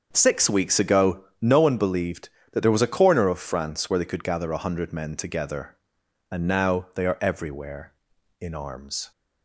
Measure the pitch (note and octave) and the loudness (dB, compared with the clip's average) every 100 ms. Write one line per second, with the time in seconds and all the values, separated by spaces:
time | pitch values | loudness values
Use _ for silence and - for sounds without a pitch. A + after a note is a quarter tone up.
0 | _ - C4 - - G2+ F2+ - F2+ G2 | _ 2 2 2 2 2 2 0 4 4
1 | F#2+ F2+ _ _ A2+ C#3 D#3+ A#2 G2+ F2+ | 4 0 _ _ 4 6 4 2 0 0
2 | F2 E2+ - _ _ A2+ A2 G#2+ A#2+ - | -4 -8 -14 _ _ 0 2 4 0 4
3 | F#3+ D#3 G2 F2 - F2 D#2+ D#2 - F#2 | 4 6 2 0 -4 -4 -4 -6 -2 -2
4 | E2+ F2+ - E2+ E2 D#2 F#2+ F2 E2+ D#2+ | -2 -6 -4 -4 -4 -4 -4 -4 -4 -6
5 | D#2 D2+ E2+ E2 D2 D2 C2+ _ _ _ | -8 -8 -6 -6 -6 -8 -10 _ _ _
6 | _ _ _ F2+ E2+ F#2+ F#2+ F2+ F2+ - | _ _ _ -4 0 2 2 0 -4 -4
7 | F2+ F2+ G2 F2 D#2+ C#2+ C#2+ C#2+ - _ | -2 0 -2 -2 -8 -8 -10 -12 -16 _
8 | _ _ _ _ F2 D#2 C#2+ C2 C#2 - | _ _ _ _ -10 -8 -10 -12 -12 -12
9 | - _ _ _ | -12 _ _ _